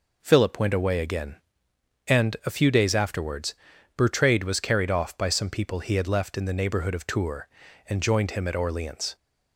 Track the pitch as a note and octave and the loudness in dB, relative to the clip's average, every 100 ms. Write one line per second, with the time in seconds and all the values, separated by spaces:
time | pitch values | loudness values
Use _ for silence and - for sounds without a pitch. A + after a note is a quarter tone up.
0 | _ _ - D3 G#2 - G#2+ G2 F#2 F2+ | _ _ 6 6 6 2 0 2 2 0
1 | E2 F2 C#2+ C#2+ _ _ _ _ _ _ | 0 -4 -6 -14 _ _ _ _ _ _
2 | - B2+ A2+ - - - C#3+ B2 G2+ G#2+ | 0 2 2 -2 -8 2 4 4 4 2
3 | G#2 - D#2 C#2+ - - - - _ - | 0 -4 -6 -6 -8 -12 -20 -20 _ 0
4 | B2 - C#3 A2+ F#2+ G2 - A2 F#2 F#2 | 0 4 2 4 0 -4 0 0 2 0
5 | E2 - F#2+ - G2+ - G2+ F2+ - G2 | -2 -4 -2 0 -2 -4 -4 -6 -2 -2
6 | F#2 G2+ F#2 - F#2+ F#2 G2 G2 F2 F2+ | 0 -2 -2 -6 -4 -2 0 -2 -2 -6
7 | - A2 E2+ C#2+ - _ - - - G2+ | -4 -2 -2 -6 -12 _ -20 -20 -6 -2
8 | G2+ A2 G2+ - F2+ F2+ F2 E2+ D#2 - | 0 0 0 -2 -4 -2 -2 -4 -8 -8
9 | - - _ _ _ | -10 -10 _ _ _